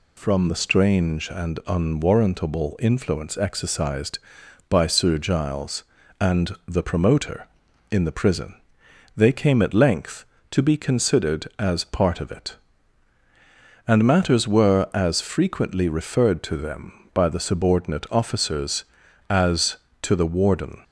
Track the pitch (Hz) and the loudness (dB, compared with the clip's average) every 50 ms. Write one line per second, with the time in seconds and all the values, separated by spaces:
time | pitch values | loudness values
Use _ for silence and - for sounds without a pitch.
0 | _ _ _ - - 110 101 92 90 82 82 - - - - 95 95 101 101 92 | _ _ _ -6 0 0 2 2 2 0 0 -4 -4 0 2 4 4 4 4 2
1 | 85 82 78 78 - - - 95 87 82 80 80 - - 98 90 85 80 80 76 | 2 0 -2 -4 -8 -10 -8 -6 -6 -6 -6 -8 -6 -4 -2 -2 0 -2 -2 0
2 | 78 87 104 117 113 95 90 - - 78 73 82 76 73 - - 131 113 123 127 | 2 4 4 4 4 2 0 -2 -4 -4 -2 -4 -4 -6 -6 -2 0 0 0 0
3 | - - 78 76 78 - - - 101 98 - - - 87 - - 82 71 71 67 | -2 -4 -4 -4 -6 -10 -4 -4 -4 -4 -4 -8 -8 -6 -4 -4 -4 -4 -4 -6
4 | 71 - - - _ - - - - - - _ _ _ - 87 82 80 - - | -6 -8 -10 -12 _ -20 -20 -20 -20 -20 -20 _ _ _ 2 2 2 2 0 0
5 | - 90 80 76 - - 92 80 76 69 69 69 71 87 - - - _ _ _ | 2 2 0 0 -2 -2 -2 -2 -2 -4 -6 -8 -10 -10 -10 -12 -12 _ _ _
6 | _ _ _ _ 101 92 90 87 87 - 98 - _ - 87 87 82 - - 85 | _ _ _ _ 0 2 2 2 0 -2 -4 -12 _ -4 -4 -4 -2 0 -2 2
7 | 87 107 143 147 - - - - - _ _ _ _ _ _ _ _ _ - 101 | 4 4 2 2 0 -6 -12 -14 -16 _ _ _ _ _ _ _ _ _ 0 0
8 | 165 156 - - - 104 87 - - - - _ _ _ _ _ _ - - - | 0 0 -2 0 0 0 0 0 -6 -12 -16 _ _ _ _ _ _ -20 -20 -20
9 | _ _ _ - 110 120 131 - - 151 135 120 95 - - 104 139 143 98 73 | _ _ _ 4 4 4 4 2 0 2 4 4 2 2 4 4 4 4 2 -2
10 | - - - - - _ _ _ _ _ - - 139 151 156 147 - - 127 117 | -6 -14 -18 -18 -20 _ _ _ _ _ -2 0 2 2 0 0 0 -2 -2 -2
11 | - - - 127 92 76 78 78 - - _ - 104 95 87 85 - _ - - | 0 2 2 2 2 0 -2 -4 -6 -12 _ -4 -2 -2 -2 -4 -6 _ -2 0
12 | 101 90 85 - 71 - - - _ - - _ _ _ _ _ _ _ _ _ | 0 0 0 -4 -10 -12 -12 -16 _ -18 -18 _ _ _ _ _ _ _ _ _
13 | _ _ _ _ _ _ _ _ _ _ _ _ _ - _ _ _ - 113 107 | _ _ _ _ _ _ _ _ _ _ _ _ _ -20 _ _ _ 2 4 4
14 | 110 120 147 185 185 - 135 113 - 107 104 110 107 98 95 95 95 - - 101 | 6 4 4 4 4 4 2 2 2 2 4 4 6 6 4 4 2 0 0 0
15 | 92 85 82 - - - - - 180 185 - - 120 - - 92 92 85 76 80 | 0 0 0 -2 -6 -4 -2 -2 0 0 0 -4 -6 -4 -2 -2 0 0 0 -4
16 | - - - 123 123 110 90 78 - - - 73 73 76 71 - - - - - | -6 -4 0 2 2 2 2 0 -4 -8 -6 -6 -6 -8 -10 -12 -14 -18 -20 -20
17 | - _ _ 98 90 85 80 87 - - 101 85 92 90 90 90 87 - 76 76 | -20 _ _ 2 2 2 0 -4 -4 -2 -2 0 2 2 2 2 0 -2 -6 -6
18 | - - 110 117 117 - - - - - 80 73 71 71 - - - _ _ _ | -6 -2 -2 -2 -2 -2 -4 -6 -4 -4 -4 -4 -4 -4 -6 -8 -10 _ _ _
19 | _ _ _ _ _ _ 101 95 90 87 85 85 - - - _ _ _ _ _ | _ _ _ _ _ _ 0 2 2 2 2 0 -2 -4 -6 _ _ _ _ _
20 | - - 104 87 85 82 85 90 98 101 92 76 76 - - - - _ | -2 -2 0 0 0 0 0 0 2 2 2 0 -4 -12 -12 -20 -20 _